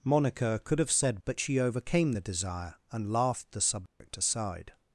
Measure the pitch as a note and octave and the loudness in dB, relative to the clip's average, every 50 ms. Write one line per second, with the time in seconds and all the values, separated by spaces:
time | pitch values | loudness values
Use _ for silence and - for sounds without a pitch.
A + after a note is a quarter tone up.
0 | - C3 C#3+ D3+ D3 B2+ - - B2 A2+ A2 - - - D#3 D3+ D#3+ - - - | 2 4 4 4 4 2 0 0 0 0 0 -2 0 0 0 0 2 2 2 2
1 | C#3+ C3 A2+ F#2+ - - - - - - C#3 C3 B2+ B2 A2+ B2 - - - F3 | 2 2 0 -2 -4 -6 -4 -4 -2 0 2 2 2 2 0 -2 -2 2 2 4
2 | E3+ D3 A#2+ G2+ F2+ - F#2 F2 G2 F#2+ F2 F2+ F2 E2+ - _ _ _ - A2 | 4 4 2 0 -2 -4 -4 -4 -4 -4 -4 -6 -6 -8 -12 _ _ _ -6 -6
3 | G#2 G2+ A2 A#2 B2 B2+ A#2 - - _ - G#2+ - - - G#2 F#2 - _ _ | -4 0 2 2 2 2 0 -2 -8 _ -4 -2 0 0 0 -2 -8 -10 _ _
4 | - _ - G2 - - - A#2 A2 G2 F2 F2 E2+ - - _ _ _ | -18 _ -6 -2 -2 -2 0 -2 -2 -4 -6 -8 -12 -16 -20 _ _ _